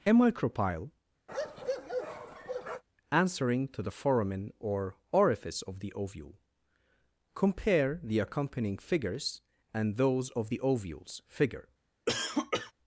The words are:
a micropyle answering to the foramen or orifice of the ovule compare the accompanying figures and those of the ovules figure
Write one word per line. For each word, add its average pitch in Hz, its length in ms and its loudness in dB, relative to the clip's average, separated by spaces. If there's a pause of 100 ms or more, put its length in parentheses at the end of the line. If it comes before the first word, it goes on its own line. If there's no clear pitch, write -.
a 208 100 6
micropyle 117 760 4 (2250)
answering 139 580 0
to - 120 -8
the 95 80 -4
foramen 104 680 0
or 98 360 -2 (160)
orifice 151 520 2
of 95 160 -10
the 98 140 -8
ovule 85 420 -8 (960)
compare 175 720 2
the 107 160 2
accompanying 107 580 -2
figures 127 640 -4 (320)
and 107 220 0
those 131 360 2
of 110 200 -2
the 117 100 -2
ovules 101 680 -2
figure - 420 -2 (1200)